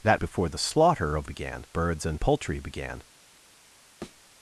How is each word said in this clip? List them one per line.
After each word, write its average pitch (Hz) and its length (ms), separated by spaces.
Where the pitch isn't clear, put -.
That 107 180
before 87 340
the 73 100
slaughter 78 580
of 73 120
began 67 500
birds 85 340
and 78 160
poultry 135 400
began. 67 440